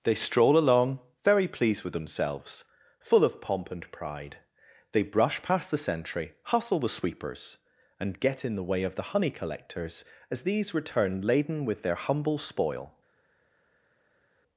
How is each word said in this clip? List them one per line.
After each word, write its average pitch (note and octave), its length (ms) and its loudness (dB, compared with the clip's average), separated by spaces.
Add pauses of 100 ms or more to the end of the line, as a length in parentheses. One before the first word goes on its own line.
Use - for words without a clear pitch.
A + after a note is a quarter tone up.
They A2+ 120 2
stroll B2 420 6
along, C3 420 4 (240)
very G3+ 240 4
pleased A2 360 0
with F2 100 -6
themselves, D#2 680 -4 (360)
full - 240 4
of B2+ 160 0
pomp F#2 300 -4
and F2 220 -10
pride; D2 460 -10 (560)
they G#2+ 100 4
brush A2 400 2
past - 260 0
the D3+ 80 0
sentry, E2 560 -4 (120)
hustle A3 340 0
the A#2+ 100 0
sweepers, - 720 -4 (400)
and G2 200 -4
get C3+ 240 0
in A2+ 120 -4
the F#2+ 80 -4
way F#2 180 0
of F#2 140 -2
the - 180 -8
honey D3+ 160 2
collectors - 760 -6 (280)
as B2+ 100 -4
these G#3 320 -2
return G2+ 480 0
laden C#3+ 440 0
with G#2+ 180 -2
their F2+ 100 0
humble D3 460 -2
spoil. C#2+ 560 -4 (1600)